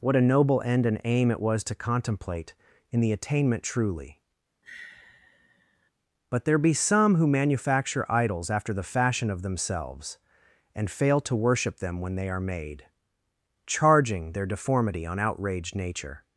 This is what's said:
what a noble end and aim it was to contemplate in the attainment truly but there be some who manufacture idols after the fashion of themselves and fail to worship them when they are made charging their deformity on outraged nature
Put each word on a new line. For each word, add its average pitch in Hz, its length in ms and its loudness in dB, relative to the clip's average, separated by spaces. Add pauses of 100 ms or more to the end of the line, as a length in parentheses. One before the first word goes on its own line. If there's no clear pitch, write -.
what 135 140 2
a 131 60 6
noble 135 420 4
end 123 240 2
and 110 180 0
aim 120 240 2
it 113 100 0
was 110 240 0
to - 120 -6
contemplate 107 800 -4 (340)
in 120 120 0
the 113 100 2
attainment 131 520 0
truly 85 600 -4 (2000)
but 123 160 -2
there 151 140 4
be 160 120 4
some 208 440 4
who 165 100 4
manufacture 139 840 0
idols 107 420 0
after 107 220 -2
the 95 120 -4
fashion 123 460 0
of 90 100 -6
themselves 82 760 -6 (560)
and 107 120 -4
fail 143 340 2
to - 120 -4
worship 117 440 0
them 90 220 -6
when 92 140 -4
they 95 160 -4
are 92 100 -4
made 80 460 -8 (800)
charging 113 680 2
their 98 120 -4
deformity 104 580 -2
on 87 140 -6
outraged 98 560 -4
nature 87 480 -8 (140)